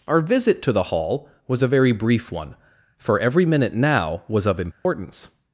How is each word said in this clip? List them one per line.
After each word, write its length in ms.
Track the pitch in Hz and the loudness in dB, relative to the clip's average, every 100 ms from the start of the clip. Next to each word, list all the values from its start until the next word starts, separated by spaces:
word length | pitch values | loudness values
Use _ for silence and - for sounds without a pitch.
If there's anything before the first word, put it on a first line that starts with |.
| - | 0
Our 140 | 165 | -2
visit 420 | 160 254 240 - | 2 0 2 0
to 80 | - | 0
the 180 | 101 90 | 0 0
Hall 400 | 85 80 139 - _ - | -2 -2 -6 -8 _ -6
was 140 | 127 | -2
a 60 | 127 | 2
very 240 | 135 131 | 4 4
brief 400 | 107 113 117 - | 2 0 0 -2
one, 240 | 85 76 - _ _ _ _ | -10 -10 -16 _ _ _ _
for 220 | - 104 | -2 0
every 260 | 120 151 170 | 2 2 2
minute 280 | 151 120 | 2 0
now 500 | 107 147 135 80 85 - | 0 0 0 -2 -6 -2
was 180 | 107 101 | -2 0
of 140 | 90 | -2
importance. 720 | 87 - 185 165 90 - - _ _ | -6 -6 -6 -6 -10 -14 -18 _ _